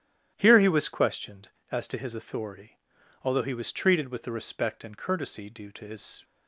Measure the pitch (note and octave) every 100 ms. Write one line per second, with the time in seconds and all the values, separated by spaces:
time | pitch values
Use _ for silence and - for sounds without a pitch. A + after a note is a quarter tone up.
0 | _ _ _ _ G#3 A3+ G3 D#3+ - -
1 | A#2+ - - G2+ G2 _ _ B2 - A#2
2 | B2 A2+ - B2 G#2+ F#2+ G#2+ _ _ _
3 | _ _ C3+ C3 A#2+ A#2+ A2+ - F#3+ F3
4 | C3+ B2 - A2+ - - A2+ - A2+ G#2+
5 | - F#3 C#3 - G#2 A2+ G2+ - G#2 G#2+
6 | - - _ _